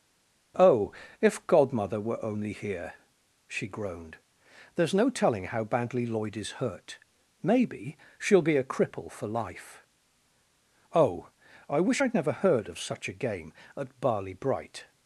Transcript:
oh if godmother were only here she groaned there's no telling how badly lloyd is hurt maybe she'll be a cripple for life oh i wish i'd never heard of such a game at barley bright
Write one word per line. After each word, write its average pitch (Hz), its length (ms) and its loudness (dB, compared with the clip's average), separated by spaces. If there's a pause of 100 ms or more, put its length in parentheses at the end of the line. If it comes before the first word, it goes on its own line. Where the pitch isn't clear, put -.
(580)
oh 135 360 6 (260)
if - 280 2
godmother 113 520 4
were 113 240 -6
only 104 300 -4
here 87 400 -8 (540)
she - 200 -8
groaned 85 500 -10 (580)
there's 170 180 2
no 226 160 4
telling 117 360 0
how 110 180 -4
badly 120 420 -2
lloyd 110 320 -4
is 101 140 -8 (120)
hurt - 340 -8 (460)
maybe 180 540 0 (200)
she'll 185 240 6
be 151 140 2
a 131 80 2
cripple - 480 -4
for - 160 -10
life 104 580 -8 (1080)
oh 123 360 2 (380)
i 147 120 0
wish 226 220 0
i'd 262 140 0
never 151 180 2
heard 123 360 2
of 85 100 -14
such - 300 -8
a 104 60 -8
game 95 400 -6 (240)
at 139 220 -10
barley 101 340 -2
bright 92 540 -4 (180)